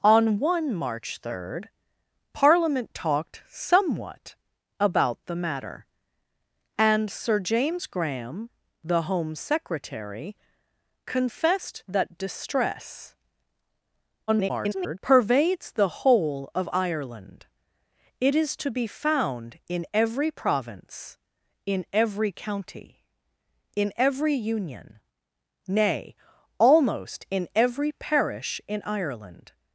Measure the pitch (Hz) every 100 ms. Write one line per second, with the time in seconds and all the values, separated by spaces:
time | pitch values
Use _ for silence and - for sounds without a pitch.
0 | 208 220 226 208 294 349 311 185 135 113
1 | - - - 95 90 139 208 _ _ _
2 | _ _ _ - 285 349 330 269 226 -
3 | 165 147 170 - - - - 359 381 170
4 | 95 - - - _ _ _ _ 202 175
5 | 131 120 - 175 175 139 104 - - _
6 | _ _ _ _ _ _ _ - 220 214
7 | 214 - - 208 180 226 285 349 - 185
8 | 156 131 117 170 233 _ _ _ 160 170
9 | 156 185 160 156 - 311 - 156 - 120
10 | 104 101 165 - _ _ _ _ _ _
11 | - 254 254 - 320 392 - - - 190
12 | - - 190 - - 269 180 - - -
13 | - _ _ _ _ _ _ _ _ _
14 | _ _ - 220 190 117 147 370 370 180
15 | - 262 208 254 330 370 - - 190 -
16 | 269 240 156 139 139 180 180 185 185 156
17 | 135 113 92 87 - _ _ _ _ _
18 | _ _ 262 285 302 - 285 226 226 -
19 | 302 302 175 120 117 - - 175 170 208
20 | 226 233 311 - 208 143 120 98 - -
21 | - - _ _ _ _ - 190 - 208
22 | 226 202 214 - - 202 - - - _
23 | _ _ _ _ _ _ _ - 202 -
24 | 262 262 302 277 214 226 180 110 - -
25 | _ _ _ _ _ _ - 202 214 127
26 | - - _ _ _ _ 240 320 254 123
27 | 95 - - 196 180 214 247 240 294 -
28 | - 302 165 110 - - - 208 208 214
29 | 165 117 101 87 - _ _